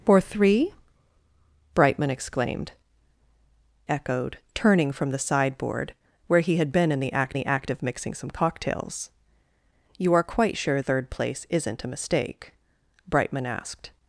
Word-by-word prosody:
"For 200 -3 +9
three?" 210 - +3 1.0
Brightman 145 -2 +5
exclaimed. 130 - -4 1.2
"Echoed, 130 -4 -3 0.2
turning 180 -10 +5
from 140 0 -3
the 135 - -2
sideboard, 135 -1 -1 0.3
where 175 +1 +7
he 170 0 +1
had 155 -5 +1
been 175 -3 +4
in 140 - 0
the 130 -2 -2
act 135 0 0
the 135 -2 -3
act 135 -1 0
of 130 - -4
mixing 125 -3 -5
some - - -9
cocktails. - - -3 0.9
"You 180 -2 +2
are 170 0 +6
quite 225 +2 +1
sure 140 -3 +1
third 130 -1 -1
place - - -4
isn't 115 -12 -2
a - - -6
mistake?" 135 +3 -3 0.5
Brightman 135 -2 +1
asked. 120 -3 -8
140 Hz, 140 wpm, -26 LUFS, 135-175 Hz, 1.2 s, For